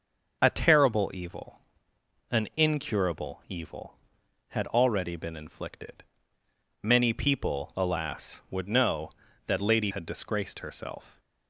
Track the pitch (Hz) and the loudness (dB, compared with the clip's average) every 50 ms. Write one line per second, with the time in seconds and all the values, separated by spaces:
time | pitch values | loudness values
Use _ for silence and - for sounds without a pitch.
0 | _ _ _ _ _ _ _ _ 135 127 - - - - 160 151 143 123 107 107 | _ _ _ _ _ _ _ _ 2 2 2 2 4 6 6 8 6 4 4 2
1 | 101 - - 92 87 85 - - - - - _ _ _ _ _ _ _ _ _ | 0 0 -2 -6 -8 -8 -8 -10 -12 -12 -18 _ _ _ _ _ _ _ _ _
2 | _ _ _ _ _ _ 123 113 107 - _ - 160 156 151 143 - - 113 101 | _ _ _ _ _ _ 0 0 0 0 _ 2 2 4 2 0 -2 -2 0 2
3 | 92 90 82 - 80 71 71 - _ - 98 85 80 - - 76 - - - _ | 2 0 0 -2 -6 -8 -8 -12 _ -8 -8 -8 -6 -8 -10 -12 -12 -12 -16 _
4 | _ _ _ _ _ _ _ _ _ _ - 117 101 - - 120 127 127 110 98 | _ _ _ _ _ _ _ _ _ _ -4 -4 -4 0 2 4 4 4 2 0
5 | 90 87 85 80 85 82 82 78 76 76 - - 85 80 - _ - - - - | -2 -2 -4 -4 -6 -6 -6 -8 -10 -12 -8 -8 -8 -8 -8 _ -14 -14 -14 -20
6 | - _ _ _ _ _ _ _ _ _ _ _ _ _ _ _ - 110 120 123 | -20 _ _ _ _ _ _ _ _ _ _ _ _ _ _ _ 2 4 4 4
7 | 123 117 113 - - 143 139 - - 85 73 69 71 - _ 95 95 90 87 82 | 4 2 0 0 0 0 0 2 0 -2 -2 -2 -4 -6 _ -2 0 0 0 -2
8 | 80 76 76 - - - - - _ _ 95 95 92 98 110 127 127 101 82 78 | -2 -4 -6 -8 -10 -10 -10 -12 _ _ -6 -6 -4 0 2 2 2 2 0 -2
9 | 78 78 - _ _ _ _ _ _ - 101 90 98 104 113 113 107 101 92 - | -6 -10 -14 _ _ _ _ _ _ -2 -2 0 2 2 2 2 2 -2 -4 -4
10 | 82 - - - - - 113 104 98 - - - - 76 - - - - 50 - | -6 -6 -6 -6 -4 -2 -2 -2 -2 -4 -8 -8 -8 -8 -6 -6 -6 -8 -10 -10
11 | - - - _ _ _ _ _ _ | -14 -20 -20 _ _ _ _ _ _